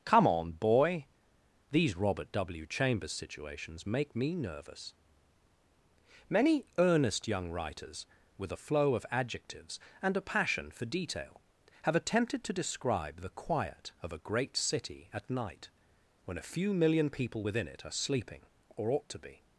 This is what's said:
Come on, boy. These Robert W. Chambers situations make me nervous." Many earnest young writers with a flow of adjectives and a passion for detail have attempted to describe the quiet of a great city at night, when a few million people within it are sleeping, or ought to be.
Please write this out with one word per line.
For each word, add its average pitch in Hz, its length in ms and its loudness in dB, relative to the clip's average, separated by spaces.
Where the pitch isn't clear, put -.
Come 220 220 8
on, 82 240 2
boy. 131 540 4
These 143 260 4
Robert 92 340 0
W. 87 360 -4
Chambers 113 460 0
situations - 720 -10
make 131 300 -4
me 135 180 -2
nervous." 85 600 -8
Many 269 360 4
earnest 165 500 4
young 92 240 0
writers 78 560 -8
with 90 160 -4
a 87 40 -2
flow 147 380 2
of 107 160 0
adjectives - 720 -4
and 190 140 0
a 190 60 0
passion 156 480 -2
for - 160 -6
detail 117 560 -6
have 160 120 2
attempted 233 480 2
to 208 100 -4
describe 87 680 -2
the 92 80 -8
quiet - 600 -4
of 85 100 -6
a 78 60 -10
great 117 360 -2
city - 560 -4
at - 180 -8
night, 113 400 -6
when 87 120 -6
a - 140 -10
few 196 220 0
million 160 360 4
people 113 340 -4
within 101 280 -2
it - 160 -14
are 78 80 -10
sleeping, - 500 -4
or 110 200 -4
ought - 200 -2
to - 80 -12
be. - 260 -16